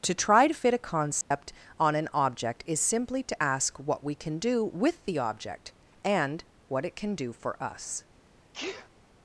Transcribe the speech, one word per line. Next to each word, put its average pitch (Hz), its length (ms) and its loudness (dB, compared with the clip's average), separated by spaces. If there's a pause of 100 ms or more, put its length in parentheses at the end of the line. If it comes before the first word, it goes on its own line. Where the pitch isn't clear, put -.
To 180 120 0
try 226 320 8
to 311 60 0
fit 247 200 2
a 240 60 0
concept - 720 -2 (240)
on 156 160 4
an 156 200 0
object 123 520 0
is 160 140 0
simply 247 440 0
to - 200 -2
ask 135 380 0
what 143 240 -2
we 147 100 -2
can 156 240 -6
do 226 260 2
with 220 420 0
the 170 120 -2
object, 107 540 -4 (320)
and 165 400 0 (240)
what 135 180 -2
it - 100 -8
can 208 200 -4
do 127 160 -4
for - 300 -6
us. - 420 -8 (1200)